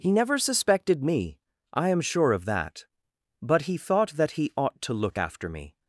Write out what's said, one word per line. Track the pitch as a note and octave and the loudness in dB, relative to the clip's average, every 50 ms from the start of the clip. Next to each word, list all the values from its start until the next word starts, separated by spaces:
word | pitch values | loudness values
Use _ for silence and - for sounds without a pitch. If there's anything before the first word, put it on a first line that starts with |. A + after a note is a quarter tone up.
"He | - F3+ | 2 2
never | G3 G#3+ A#3+ A#3+ C#4+ C4+ | 2 2 2 2 0 0
suspected | - - B3+ - - - G3 F#3+ _ - F3+ C#3+ C3 | 0 0 0 0 2 2 2 2 _ 0 0 2 2
me, | D#3 E3+ B2+ F2+ D#2+ C#2+ _ _ _ _ _ _ _ - | 0 0 0 -2 -4 -10 _ _ _ _ _ _ _ -4
I | - E3 F#3 | -2 0 2
am | F#3 F3 | 2 0
sure | D3+ - - F3 D#3+ C3 | 0 -2 2 2 4 4
of | G#2+ F#2 F2+ | 4 2 0
that; | G#2+ G#2 F#2 D#2 D#2 _ - - _ _ _ _ _ _ _ _ _ _ _ | -2 -2 -2 -2 -4 _ -18 -20 _ _ _ _ _ _ _ _ _ _ _
but | - A#2+ D#3 E3 C#3+ F#3 | 0 0 0 2 2 -2
he | F#3 | -6
thought | D#3 - - F#3+ G3+ A3 - D3+ | -6 -2 0 2 2 2 0 0
that | D3+ D#3 D3+ | 0 0 0
he | - - D3+ - _ | 0 -4 -4 -2 _
ought | - C#3 - _ _ | -2 -2 -2 _ _
to | - - A#2 | -6 -4 -2
look | G#2+ G#2 G#2 - | -2 -2 -2 -2
after | G#2 F2 D#2+ - - - E2+ | -4 -4 -4 -6 -10 -10 -8
me." | D#2+ D#2 D2 D2+ _ _ _ | -8 -10 -12 -14 _ _ _